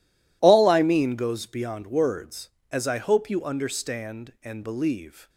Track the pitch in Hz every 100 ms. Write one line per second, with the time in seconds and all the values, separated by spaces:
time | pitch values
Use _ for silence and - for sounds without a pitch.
0 | _ _ _ _ 170 214 214 165 160 165
1 | 131 120 120 117 - 117 120 107 98 139
2 | 147 92 - - - _ _ 135 127 120
3 | 196 214 214 190 143 139 135 - - 117
4 | 110 113 120 _ 117 110 107 117 156 110
5 | 80 - -